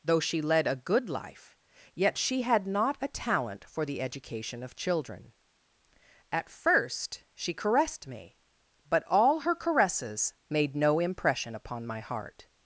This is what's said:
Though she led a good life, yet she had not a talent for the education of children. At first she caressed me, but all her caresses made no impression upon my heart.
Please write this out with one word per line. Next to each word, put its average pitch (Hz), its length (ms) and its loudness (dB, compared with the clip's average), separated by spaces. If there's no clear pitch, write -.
Though 165 160 4
she 156 220 0
led 160 260 4
a 131 80 0
good 202 340 0
life, - 460 -10
yet 185 240 0
she 262 240 -2
had 226 260 2
not 208 340 0
a 277 60 -4
talent 127 580 -4
for 156 200 -4
the 139 160 -6
education 123 640 -6
of 127 120 -12
children. 156 580 -4
At 165 180 -2
first - 840 -2
she - 200 -4
caressed 254 540 0
me, 104 300 -14
but 165 200 2
all 262 340 6
her 339 140 2
caresses 196 760 0
made 147 260 2
no 151 240 4
impression 170 560 -2
upon 117 300 -8
my 113 140 -6
heart. - 480 -8